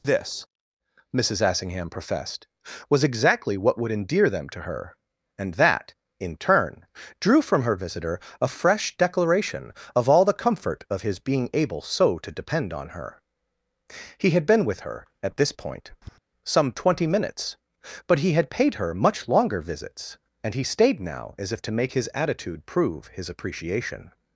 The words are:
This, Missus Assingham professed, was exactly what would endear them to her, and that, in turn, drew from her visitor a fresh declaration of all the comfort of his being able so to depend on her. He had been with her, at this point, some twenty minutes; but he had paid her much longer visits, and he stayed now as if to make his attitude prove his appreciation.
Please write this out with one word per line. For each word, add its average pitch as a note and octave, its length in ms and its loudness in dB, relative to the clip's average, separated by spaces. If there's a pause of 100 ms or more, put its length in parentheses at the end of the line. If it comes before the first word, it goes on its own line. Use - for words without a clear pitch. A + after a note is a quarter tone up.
This, - 440 0 (640)
Missus A2+ 280 0
Assingham F#2 500 0
professed, - 560 -8 (420)
was C#3 140 4
exactly C3+ 520 2
what G2 220 2
would A2+ 140 -2
endear A2 400 2
them D#2 180 -4
to - 120 -10
her, D2 360 -8 (400)
and F#2+ 160 -4
that, A#2 400 2 (260)
in E2+ 180 -6
turn, - 500 2 (320)
drew C4+ 240 6
from D#3+ 180 2
her A#2 140 2
visitor E2+ 440 -6 (220)
a B2+ 60 2
fresh - 500 0
declaration F3 760 0 (240)
of B2 140 4
all E3+ 160 8
the G3 80 4
comfort - 560 -2
of F#2+ 140 -2
his G2+ 160 -2
being C3+ 340 0
able G#2 300 -2
so - 340 2
to - 140 -10
depend F#2+ 420 -4
on D2 160 -8
her. D#2 320 -12 (960)
He F#3 140 4
had D#3 160 2
been G#3 180 6
with G2+ 140 -2
her, - 260 -10 (160)
at - 160 -4
this C#3+ 140 2
point, - 400 -12 (500)
some C#3+ 300 2
twenty F3 340 0
minutes; - 500 -4 (520)
but E3+ 100 4
he E3 140 2
had E3 180 2
paid C4+ 240 2
her E2+ 180 -4
much A#2+ 360 0
longer B2+ 320 2
visits, - 580 -10 (240)
and G#2+ 140 -4
he C3 80 -2
stayed A3 360 4
now C2+ 380 -8
as G2 140 -6
if A2 100 -6
to A2 160 -4
make C3 140 0
his B2 240 -2
attitude A#2 520 -4
prove G#2 420 -2
his F2 200 -10
appreciation. F2 840 -8 (240)